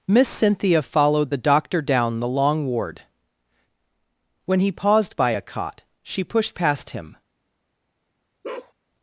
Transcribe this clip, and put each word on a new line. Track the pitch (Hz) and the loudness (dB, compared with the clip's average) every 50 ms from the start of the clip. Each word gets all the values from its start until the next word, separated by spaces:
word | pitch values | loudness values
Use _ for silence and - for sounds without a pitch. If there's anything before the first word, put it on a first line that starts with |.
| _ | _
Miss | - 196 233 269 | 2 2 2 2
Cynthia | - - - 220 208 208 - - 190 170 156 | 2 0 0 0 0 2 0 2 2 2 2
followed | 143 - - 156 147 147 151 151 151 127 | 0 0 0 2 2 4 2 2 0 -2
the | 143 | -4
doctor | 127 - 147 143 151 - - - 165 | -2 2 2 2 2 2 -2 -4 -4
down | 143 139 135 123 120 117 113 113 | 0 0 0 2 2 0 -2 -2
the | 120 | -4
long | 123 127 139 135 147 151 156 147 | -2 -2 0 0 0 0 0 -2
ward. | 131 123 117 101 82 - - - _ _ _ _ _ _ _ _ _ _ _ _ _ _ _ _ _ _ _ _ _ _ _ _ _ _ _ _ | -2 -2 -2 -4 -6 -8 -14 -20 _ _ _ _ _ _ _ _ _ _ _ _ _ _ _ _ _ _ _ _ _ _ _ _ _ _ _ _
When | - 185 185 | -2 0 2
he | 190 202 | 2 0
paused | - - - 202 214 220 208 - - | -2 0 2 2 4 4 2 0 -2
by | - 135 123 | 0 0 0
a | 117 104 | 0 -2
cot, | - - - 113 87 78 - - _ _ _ _ _ | -6 -8 -8 -6 -6 -6 -8 -12 _ _ _ _ _
she | - - - 180 | -10 -6 -6 -6
pushed | _ - 226 214 - _ | _ -2 -4 -4 -4 _
past | - 180 151 143 - - - | -2 0 0 0 -2 -8 -12
him. | - 107 80 78 - _ _ _ _ _ _ _ _ _ _ _ _ _ _ _ _ _ _ _ _ _ _ _ _ _ _ - - - - _ _ _ _ _ _ _ | -12 -12 -12 -12 -18 _ _ _ _ _ _ _ _ _ _ _ _ _ _ _ _ _ _ _ _ _ _ _ _ _ _ -12 -12 -12 -14 _ _ _ _ _ _ _